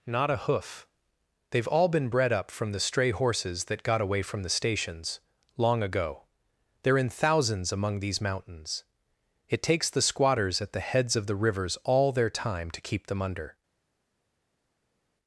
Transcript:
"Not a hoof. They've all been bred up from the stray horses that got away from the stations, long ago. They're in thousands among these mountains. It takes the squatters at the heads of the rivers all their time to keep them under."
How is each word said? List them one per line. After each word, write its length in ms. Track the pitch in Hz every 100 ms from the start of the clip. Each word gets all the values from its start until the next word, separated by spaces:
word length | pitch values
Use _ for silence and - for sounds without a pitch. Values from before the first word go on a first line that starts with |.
| -
"Not 240 | 120 147
a 160 | 131 -
hoof. 400 | 123 - - - _ _ _ _ _ _
They've 160 | 123 113
all 200 | 151 180
been 220 | 160 127
bred 240 | 127 127
up 200 | 107 -
from 200 | - 110
the 80 | 101
stray 320 | - - 127
horses 540 | 98 127 107 95 87
that 180 | - 107
got 180 | - 113
away 220 | 98 101
from 200 | 95 107
the 60 | 87
stations, 720 | - 120 104 - 82 80 - _ _ _ -
long 260 | 117 117
ago. 400 | 101 95 80 71 _ _ _ _ _ _
They're 140 | 135 135
in 120 | 127
thousands 640 | - 156 160 117 101 90
among 260 | 98 104 101
these 220 | 101 92
mountains. 640 | 101 95 - 82 80 - _ _ _ _ _ _ _
It 140 | 120
takes 260 | - 165 -
the 140 | 135
squatters 580 | - - 135 123 95 87
at 120 | 104
the 80 | 101
heads 360 | - 131 120 117
of 100 | 101
the 80 |
rivers 420 | 101 110 95 92 -
all 280 | - 131 139
their 160 | 127 113
time 420 | - 117 90 85
to 100 | -
keep 260 | - 101 -
them 140 | 98
under." 360 | 95 90 76 _ _ _ _ _ _ _ _ _ _ _ _ _ _ _ _ _